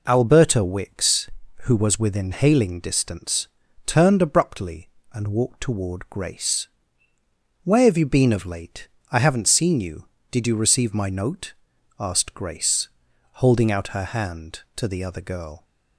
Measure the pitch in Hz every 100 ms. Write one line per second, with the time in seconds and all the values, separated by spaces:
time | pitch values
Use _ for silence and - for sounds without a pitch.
0 | - 127 117 156 160 120 90 98 92 -
1 | - - - - - - - 113 107 104
2 | 110 101 92 92 143 151 98 87 85 -
3 | - 85 - - - _ _ - - 151
4 | 180 202 165 170 - - 92 82 - _
5 | _ 107 104 104 127 _ - 107 92 90
6 | - 101 87 87 - - - _ _ _
7 | _ _ _ _ _ _ 170 226 247 165
8 | 151 139 131 101 90 85 85 - - _
9 | _ 120 147 127 95 - 170 151 87 76
10 | - _ _ 123 117 110 110 - 117 104
11 | 98 95 110 180 - _ _ _ _ _
12 | 101 90 - - 90 78 - - - _
13 | _ _ _ - 127 120 110 101 - 101
14 | 95 117 98 82 80 - _ - 110 92
15 | 92 87 90 92 80 73 _ _ _